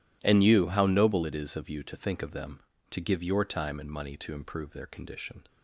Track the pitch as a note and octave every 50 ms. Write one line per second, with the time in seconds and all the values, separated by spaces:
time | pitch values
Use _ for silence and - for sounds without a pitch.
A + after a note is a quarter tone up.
0 | _ _ _ _ - G2+ G#2 G2+ G2 G#2 A2+ G2+ F2 E2+ F#2 G2+ G2 G2 F#2+ G2
1 | G#2+ A2 G#2 F2+ E2 D#2 D2 D2+ D2 C#2+ - D#2+ D2 - D2+ D2 C#2 - - -
2 | - G2+ F#2 - - D2+ D#2 C#2 C#2+ D2+ C#2 - _ _ _ _ _ _ - F#2
3 | F2 - G2 E2 E2+ F2 F#2+ G2+ G2 - - E2+ D2+ D2+ D2 D2 C#2+ D2 D2+ D2+
4 | D2 C#2+ C#2+ - - - D2+ D2 C#2+ - - E2 D2+ D2 _ C2+ - - - -
5 | - - - - - - - - _ _ _ _